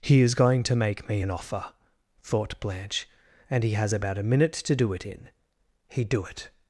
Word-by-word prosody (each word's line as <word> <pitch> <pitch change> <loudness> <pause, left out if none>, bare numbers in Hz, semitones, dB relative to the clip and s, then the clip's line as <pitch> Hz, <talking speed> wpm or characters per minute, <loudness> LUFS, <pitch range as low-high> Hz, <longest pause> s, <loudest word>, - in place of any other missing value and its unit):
"He 140 -3 +7
is 120 -1 +5
going 125 -1 +5
to 120 +2 +2
make 105 -4 -1
me 105 -3 -1
an 95 - -3
offer," 90 -2 -6 0.6
thought 105 -1 -3
Blanche; 100 0 -5 0.4
"and 125 -3 +1
he 115 - +1
has 105 0 0
about 100 -2 -2
a 100 - -4
minute 140 +8 +4
to 150 - 0
do 120 -6 +2
it 90 - -9
in. - - -13 0.6
He 125 - -2
do 105 - -1
it!" - - -13
110 Hz, 205 wpm, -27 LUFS, 100-125 Hz, 0.6 s, He